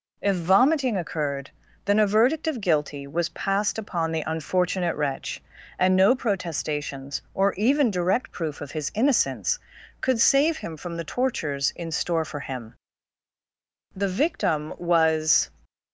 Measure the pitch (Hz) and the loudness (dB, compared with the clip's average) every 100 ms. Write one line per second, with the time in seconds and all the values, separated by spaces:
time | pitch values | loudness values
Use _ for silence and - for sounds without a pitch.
0 | _ _ 202 185 165 190 269 311 254 202 | _ _ 0 0 4 6 6 4 0 0
1 | 160 165 147 139 135 _ _ _ - 208 | -2 -2 -2 -2 -8 _ _ _ 0 2
2 | 202 214 247 311 320 262 185 151 147 143 | 4 4 4 2 -2 -2 2 2 2 -8
3 | 139 165 165 - - 196 208 - 208 175 | -4 -2 -2 -4 -2 0 0 -4 -4 -2
4 | 160 160 - 160 - 185 175 190 175 147 | 0 -2 -2 -4 0 0 2 0 -2 0
5 | 147 131 - - _ - - - 185 185 | -2 -2 -8 -10 _ -20 -20 0 2 6
6 | 196 254 233 190 175 156 - 147 - 139 | 4 4 0 -2 -2 -4 -2 -4 -4 -8
7 | 139 - - - 196 - 220 294 247 180 | -8 -10 -8 0 0 2 2 4 2 2
8 | 175 233 - - 160 143 147 156 147 202 | 2 0 -2 -4 -4 -4 -6 -6 -4 0
9 | 277 - 139 120 92 - - - - _ | 2 2 -2 -4 -4 -6 -8 -20 -20 _
10 | - 233 - 277 311 311 180 156 175 170 | -2 0 2 2 2 -2 -6 -6 -4 -4
11 | 165 - 254 - 151 139 139 - 165 156 | -4 -2 -2 -2 -4 -2 -4 -4 -6 -4
12 | - 165 156 143 - 127 113 - _ _ | -2 -2 -2 -6 -6 -6 -8 -16 _ _
13 | _ _ _ _ _ _ _ _ _ 185 | _ _ _ _ _ _ _ _ _ -4
14 | 196 185 330 - 196 156 151 - 170 170 | -4 0 -2 0 0 0 -4 -6 0 2
15 | 160 160 160 - - _ _ _ _ | 4 0 0 -2 -2 _ _ _ _